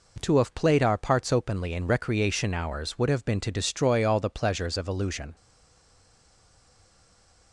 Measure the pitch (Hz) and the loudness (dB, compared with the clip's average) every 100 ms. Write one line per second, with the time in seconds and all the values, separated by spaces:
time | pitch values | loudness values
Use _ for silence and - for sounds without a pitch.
0 | _ - - 143 120 - 160 147 123 104 | _ -8 2 4 2 0 2 4 2 0
1 | - 131 - 123 - 98 90 85 87 - | 0 0 2 0 0 -4 -2 -2 0 0
2 | - 107 104 - 110 87 82 71 78 - | 0 0 2 0 -2 -2 -4 -6 -8 -2
3 | 123 139 - 101 113 98 - - 135 117 | 0 0 0 -2 -2 -4 -4 0 2 4
4 | 107 107 101 - 107 92 87 98 95 95 | 4 2 0 -2 -2 0 -2 -4 -4 -2
5 | 98 - - - _ _ _ _ _ _ | -2 -4 -10 -14 _ _ _ _ _ _
6 | _ _ _ _ _ _ _ _ _ _ | _ _ _ _ _ _ _ _ _ _
7 | _ _ _ _ _ | _ _ _ _ _